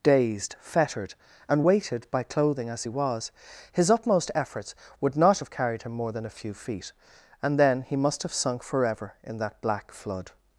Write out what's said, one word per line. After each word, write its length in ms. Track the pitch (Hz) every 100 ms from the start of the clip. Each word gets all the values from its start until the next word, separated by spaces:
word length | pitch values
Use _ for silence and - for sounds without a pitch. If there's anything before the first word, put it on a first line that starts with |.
Dazed, 520 | 151 139 120 104 - -
fettered, 520 | - 175 151 120 95 - _ _ -
and 180 | 147
weighted 440 | 156 202 - 120 -
by 120 | 131
clothing 460 | 120 - 151 135 117
as 160 | 117
he 60 | 120
was, 420 | 127 139 117 - _ - - -
his 160 | - 170
utmost 420 | 226 233 185 -
efforts 400 | 156 131 113 101 - - -
would 160 | 139 143
not 220 | 175 196
have 120 | 143
carried 320 | - 123 113
him 100 | 120
more 180 | 117 113
than 140 | 110
a 60 | 110
few 220 | - 110
feet, 400 | 98 - 101 - _ _ - _ _
and 180 | 143 143
then 240 | 139 127
he 140 | 131 139
must 260 | 143 -
have 100 | 170
sunk 300 | - 139 123
forever 500 | - 135 120 107 104 -
in 160 | - 113
that 220 | 107 _
black 300 | 113 104 -
flood. 400 | - 104 95 90 _ _